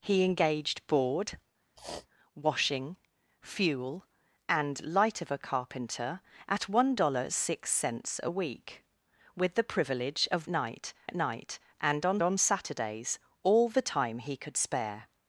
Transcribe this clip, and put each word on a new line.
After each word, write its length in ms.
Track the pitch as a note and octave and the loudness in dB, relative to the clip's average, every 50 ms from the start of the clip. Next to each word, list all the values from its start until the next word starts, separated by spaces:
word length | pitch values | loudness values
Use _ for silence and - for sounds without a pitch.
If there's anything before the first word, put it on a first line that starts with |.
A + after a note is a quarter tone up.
He 220 | - - G3+ F#3+ F#3 | 0 2 2 4 4
engaged 600 | F#3 F3+ E3 E3+ D#3 D#3 D3+ D3 - - - _ | 2 4 2 2 2 2 0 -2 -4 -6 -6 _
board, 500 | - D3+ C#3 C3 B2+ C3+ E3+ G#3 - - - _ _ _ _ _ _ _ - - - - - - _ _ _ _ _ _ | 2 2 4 4 2 0 -2 -4 -6 -8 -12 _ _ _ _ _ _ _ -18 -12 -12 -12 -12 -12 _ _ _ _ _ _
washing, 640 | D3+ C#3+ D#3 C#3 - - - C#3+ C3 C3 D3 F#3 _ _ _ _ _ _ _ _ _ | -2 -2 0 0 2 0 0 0 -2 -4 -6 -10 _ _ _ _ _ _ _ _ _
fuel, 600 | - - - - G3 E3 C#3+ B2+ B2 C3 D3 F#3+ - _ _ _ _ _ _ _ _ | -18 -12 0 2 2 2 2 0 -2 -6 -6 -8 -12 _ _ _ _ _ _ _ _
and 340 | - F3 D#3 D3 D3 C#3+ - | 0 0 2 2 0 -4 -4
light 380 | - D#3 E3+ F#3+ G#3+ A3+ - - | -6 2 4 4 4 4 2 -6
of 100 | E3 - | -4 -4
a 80 | C#3 | -4
carpenter 840 | C#3 - - - B2+ B2 _ - B2+ B2 A2+ - - A#2+ B2+ E3 F#3 _ _ - - - | -6 -2 -2 -2 -2 -2 _ -6 -6 -6 -6 -4 -4 -4 -4 -6 -8 _ _ -20 -20 -4
at 220 | - G3+ G#3 - - | -4 -4 -4 -2 2
one 260 | G3 A3+ C4 C4+ C4 | 2 4 4 4 4
dollar 280 | G#3 F3 D3 C3+ B2+ - | 4 2 2 2 0 -2
and 100 | - - | -2 -2
six 360 | - - - - - - - | -2 -2 -2 -4 -4 -2 -2
cents 500 | - - - C3 A#2 A#2 - - - - - | -2 0 0 -2 -4 -4 -6 -8 -8 -4 -4
a 80 | - | -4
week, 540 | F3 F#3+ F#3 C#3+ A2+ - _ - - - _ _ _ _ _ _ _ _ _ - _ | -2 -2 -4 -4 -6 -10 _ -18 -20 -20 _ _ _ _ _ _ _ _ _ -18 _
with 200 | - - F3+ _ | 0 0 2 _
the 140 | A#3 A3 - | 0 0 2
privilege 560 | - G3 D3 - C3+ B2 B2 C#3 D#3 - - - | 2 0 2 2 0 -2 -2 -4 0 -2 0 0
of 160 | - E3+ D#3 - | 0 -2 0 0
night 460 | F3+ D#3 B2+ A2+ - - - - - _ _ | 0 0 0 -2 -6 -10 -12 -14 -14 _ _
at 100 | - - | -6 -2
night 460 | F3+ D#3+ C3 A2+ A2+ - - - - _ _ _ _ | 0 0 0 -2 -6 -8 -14 -16 -16 _ _ _ _
and 240 | - D3 D3 D3 D#3+ | 0 2 2 2 2
on 160 | F#3 G3 G#3 | 2 2 4
on 180 | E3+ F3+ G3 F#3+ | 2 2 2 2
Saturdays 800 | - - G#3 F#3+ - - - - A#2 G#2+ G#2+ A2 B2 - - - _ _ _ _ | 2 2 2 0 -2 -8 -4 -4 -4 -4 -4 -8 -6 -8 -8 -8 _ _ _ _
all 260 | _ F#3 G#3 A#3 A#3+ A#3 | _ 6 6 6 6 4
the 140 | A3 C4+ | 2 0
time 380 | B3 - - D3 B2+ A#2 A2+ A#2+ | 0 2 0 0 0 0 -2 -6
he 180 | A2 C#3 C#3 - | -6 -6 -8 -6
could 180 | - D3+ - | -8 -6 -4
spare. 520 | - - - - C3 A2+ G#2+ G#2 G#2+ - _ _ _ _ | -4 -2 0 0 -2 -2 -2 -6 -8 -14 _ _ _ _